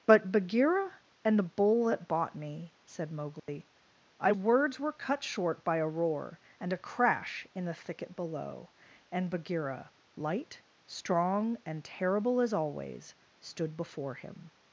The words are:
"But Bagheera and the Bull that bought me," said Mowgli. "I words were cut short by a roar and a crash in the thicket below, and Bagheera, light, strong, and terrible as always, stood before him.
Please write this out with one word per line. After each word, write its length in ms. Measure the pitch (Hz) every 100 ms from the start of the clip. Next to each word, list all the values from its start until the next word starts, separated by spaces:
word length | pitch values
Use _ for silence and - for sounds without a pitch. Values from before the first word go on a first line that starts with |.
| -
"But 240 | 214 185
Bagheera 640 | 208 180 226 285 370 381 - _ _
and 140 | 220 214
the 60 |
Bull 420 | 175 - 202 233
that 220 | 226 - 170
bought 280 | 160 165
me," 380 | - 151 151 165 _
said 260 | - - 156
Mowgli. 560 | 156 147 151 - 147 - _ _ _ _ _
"I 120 | 190
words 440 | 202 202 247 285 254
were 140 | 294
cut 300 | - - 277
short 420 | - - 175 165
by 120 | - 165
a 100 | 156
roar 520 | 156 170 147 131 165 - _
and 100 | 180
a 40 | 180
crash 720 | - - 240 127 - - -
in 120 | 190
the 80 | 175
thicket 420 | 165 - 165 -
below, 560 | 180 170 151 139 127 - _ - - _
and 180 | 175 185
Bagheera, 600 | 175 160 170 143 131 147 _ _ -
light, 440 | 151 196 320 - _ _ _
strong, 680 | - - 175 180 202 226 233
and 180 | - 156
terrible 580 | - - 185 202 226 247
as 120 | 240
always, 600 | 196 156 143 139 123 151 - _ _
stood 340 | - - 160
before 400 | 156 165 - 139
him. 360 | 123 - - 160 _ _